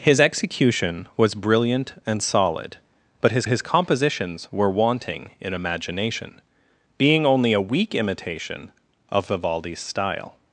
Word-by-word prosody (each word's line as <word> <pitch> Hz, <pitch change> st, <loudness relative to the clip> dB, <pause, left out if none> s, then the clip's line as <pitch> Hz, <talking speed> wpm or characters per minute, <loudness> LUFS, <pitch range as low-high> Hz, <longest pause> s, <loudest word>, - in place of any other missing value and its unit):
His 145 Hz, -2 st, +6 dB
execution 120 Hz, -, +2 dB
was 110 Hz, -2 st, +4 dB
brilliant 115 Hz, +5 st, +1 dB
and 110 Hz, -1 st, -1 dB
solid, 95 Hz, -6 st, 0 dB, 0.4 s
but 115 Hz, -, +3 dB
his 125 Hz, -2 st, +1 dB
his 125 Hz, -2 st, +1 dB
compositions 145 Hz, -, 0 dB
were 100 Hz, 0 st, +2 dB
wanting 115 Hz, +5 st, -1 dB
in 95 Hz, -1 st, -6 dB
imagination, 90 Hz, +5 st, -4 dB, 0.6 s
being 150 Hz, +2 st, +5 dB
only 130 Hz, -4 st, +4 dB
a 100 Hz, -, +4 dB
weak 185 Hz, -, -1 dB
imitation 100 Hz, -5 st, -5 dB, 0.4 s
of -, -, 0 dB
Vivaldi's 80 Hz, 0 st, -4 dB
style. -, -, -5 dB
110 Hz, 125 wpm, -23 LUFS, 95-135 Hz, 0.6 s, His